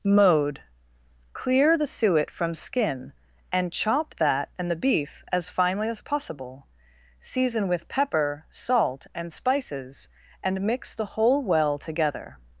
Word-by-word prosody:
Mode. 180 -8 +5 0.7
Clear 275 - +3
the 305 - 0
suet 185 - +2
from 170 -1 -3
skin, 160 - -1 0.4
and 180 -1 0
chop 280 - +1
that 140 +1 +1
and 175 -1 -3
the - - +1
beef 160 - -1
as 180 0 +1
finely 185 +4 +1
as 230 -2 -5
possible; 140 - -6 0.5
season 235 - +1
with 175 -2 -2
pepper, 155 - -1
salt, 220 - +1
and 170 0 -7
spices, 150 - -1 0.3
and 190 0 -1
mix 225 +6 -1
the 220 - -3
whole 240 +7 +2
well 155 - +2
together. 155 - -3
180 Hz, 135 wpm, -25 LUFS, 150-240 Hz, 0.7 s, Mode